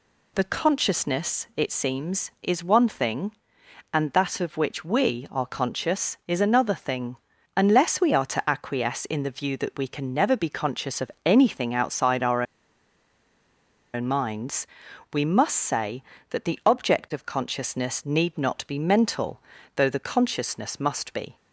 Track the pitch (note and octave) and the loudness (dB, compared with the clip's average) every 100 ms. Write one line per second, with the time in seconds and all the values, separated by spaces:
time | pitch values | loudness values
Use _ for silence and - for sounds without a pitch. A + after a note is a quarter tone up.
0 | _ _ _ - F#3+ - D4+ C#4 - F3 | _ _ _ -4 -2 2 2 2 0 0
1 | - C3+ E3+ - - - D3+ - C3+ C3 | -2 -2 -2 -8 -8 -2 -2 -2 -2 -2
2 | D#3 G3 - _ - F3 F3 A3 A#3+ - | -4 -6 -6 _ -4 -4 4 4 4 0
3 | A#2 A#2 G3 _ _ _ - - _ D#3 | -2 -2 -6 _ _ _ -20 -20 _ 0
4 | D3+ F3+ F#3+ - F3 - D#3 - D#3+ A#3 | 2 2 0 -2 -4 -2 -2 -4 -2 0
5 | C#4 A#2+ B2+ C3+ B2 - B2 - D#3+ F3+ | 2 -2 -4 -4 -4 -2 -2 0 -2 -2
6 | - - - F3 G3+ A#3+ A3+ F3 - C3 | -4 -8 -6 0 4 4 2 -2 -4 -4
7 | A#2+ B2 _ _ _ - G3 A3+ F4 - | -6 -10 _ _ _ 2 6 6 4 2
8 | E4+ D3+ C3+ - - C#3 - C3+ A#2 - | 2 2 2 -2 -2 -4 -4 -2 -2 -4
9 | - D3+ C#3 B2+ C#3+ C3+ C3+ - C3+ - | -6 -4 -4 -4 -4 -2 -4 -4 -6 -4
10 | C3+ C3 G#3 B3+ D#3 - D3 B2+ C#3 - | -4 0 2 2 0 -2 -4 -2 -8 -6
11 | B2+ - D#3+ A3+ C4+ - A#2+ B2 - - | -8 -2 4 6 6 2 -2 0 -2 2
12 | B2+ B2+ B2 A#2+ B2 _ _ _ _ _ | 2 2 2 0 -2 _ _ _ _ _
13 | _ _ _ _ _ _ _ _ _ A#2+ | _ _ _ _ _ _ _ _ _ -6
14 | B2 C#3 A#2+ G#2+ B2+ - - - - - | -2 0 -2 -4 -6 -8 -10 -18 -20 -20
15 | - D3+ D3 G3 A#3+ - - A#2+ G#2+ B2 | -6 -2 2 4 2 0 -2 -2 -2 -8
16 | - - _ - - - - B3 - F3 | -14 -20 _ -6 -4 2 2 2 2 0
17 | - D3+ - C#3 B2+ - B2+ - B2+ - | 0 -10 -4 -4 -4 -6 -6 -4 -4 -6
18 | C#3+ D3+ E3+ - C3+ - - C#3+ D#3+ G#3 | -2 0 0 0 -2 -4 -8 -4 2 4
19 | A3 - F#2 - _ - - - C3+ C3+ | 4 0 -4 -6 _ -20 -10 0 0 0
20 | - - B3 - A#2+ - G#2+ - C#3+ - | -2 0 0 -2 -6 -8 -10 -4 -4 -4
21 | - A2 - - _ | -8 -8 -8 -16 _